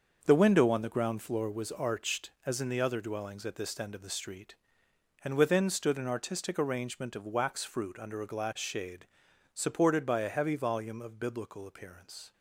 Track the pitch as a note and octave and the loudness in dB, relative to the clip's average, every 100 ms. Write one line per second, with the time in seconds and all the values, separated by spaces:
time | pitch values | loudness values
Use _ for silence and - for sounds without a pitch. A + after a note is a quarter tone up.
0 | _ _ - D3 G#3 F#3 A#2+ A2+ A2+ B2 | _ _ 6 8 10 8 6 4 0 0
1 | A#2 A2 - A#2 A2 G#2+ G#2+ - B2 A2 | 0 -2 -4 -2 -2 -4 -8 -4 -2 -2
2 | - - - _ - B2 C3 B2 B2+ A#2+ | -2 -6 -8 _ -6 -4 -2 0 0 0
3 | G#2+ G#2 G2+ G2+ G#2+ G2 G2+ - G#2 G2+ | -4 -6 -6 -8 -8 -6 -8 -6 -8 -8
4 | G2 - - F#2 G#2+ - _ _ _ _ | -8 -8 -8 -12 -16 -20 _ _ _ _
5 | _ _ C#3 C3+ D3+ F3+ F#3+ F3+ C#3+ C3+ | _ _ -4 4 6 6 4 2 0 0
6 | B2+ B2 - F#3 - F3 C#3+ B2+ B2 - | -2 -2 -4 -6 -4 -2 0 0 -4 -6
7 | B2+ G#2+ G#2 A2+ C3+ - - B2+ G2 F#2+ | -8 -6 -2 0 0 -2 -6 -4 -4 -8
8 | G#2+ G#2+ G#2 G#2+ A2 - - A2 F#2 F2+ | -8 -8 -6 -4 -4 -4 -6 -6 -8 -12
9 | - _ _ _ _ - D#3 - E3 D#3 | -20 _ _ _ _ -4 -4 4 4 4
10 | C3 A#2 G#2+ D3 D3+ D3 B2 A2+ A2 A2+ | 0 0 0 0 -2 0 0 -2 -4 -10
11 | A#2 A2 A#2+ A#2 G2+ G#2 G2 - F#2+ F2+ | -12 -6 -6 -6 -10 -12 -14 -14 -18 -18
12 | - - - _ | -18 -18 -18 _